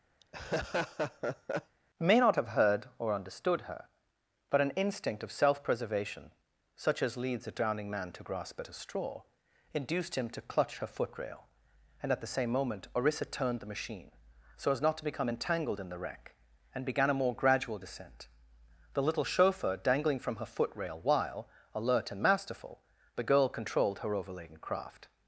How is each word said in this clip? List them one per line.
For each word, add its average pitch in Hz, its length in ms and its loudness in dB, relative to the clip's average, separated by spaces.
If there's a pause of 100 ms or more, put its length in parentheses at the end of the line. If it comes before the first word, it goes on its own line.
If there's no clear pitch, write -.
(2000)
may 190 200 6
not 240 160 6
have 120 140 0
heard 107 380 4 (120)
or 110 140 0
understood 101 500 -2
her, - 220 -10 (640)
but 143 120 4
an 139 100 2
instinct 139 520 -2
of 107 80 -8
self 143 320 4
preservation 107 680 -2 (440)
such - 280 0
as 120 140 -2
leads 123 300 -4
a 107 40 -6
drowning 107 380 -2
man 98 220 -4
to - 120 -14
grasp 92 360 -8
at 85 100 -8
a - 40 -16
straw - 480 -8 (520)
induced 160 440 -2
him 120 120 -2
to 127 120 -8
clutch - 380 0
her 110 80 -4
footrail, - 600 -6 (540)
and 135 100 -4
at 131 100 0
the 113 60 -8
same 120 240 -2
moment 123 440 -2
Orissa 139 300 2
turned 123 360 -2
the 104 60 -10
machine, 101 440 -8 (460)
so - 140 0
as 127 100 0
not 156 160 2
to - 80 -14
become 139 240 -2
entangled 120 520 -2
in 92 100 -8
the 90 80 -8
wreck, 87 360 -8 (400)
and 127 120 -6
began 135 240 2
a 143 40 2
more 131 220 2
gradual 127 440 4
descent, - 520 -14 (640)
the 139 100 0
little 147 220 2
chauffeur 185 520 4
dangling 139 420 2
from 117 180 -4
her 110 80 -4
footrail 98 580 -2
while, 104 460 0 (260)
alert 113 360 2
and 101 100 -6
masterful, - 600 0 (340)
the 120 80 -2
girl 135 260 4
controlled 110 500 0
her 104 160 -2
overladen 90 420 -6
craft. - 520 -8 (200)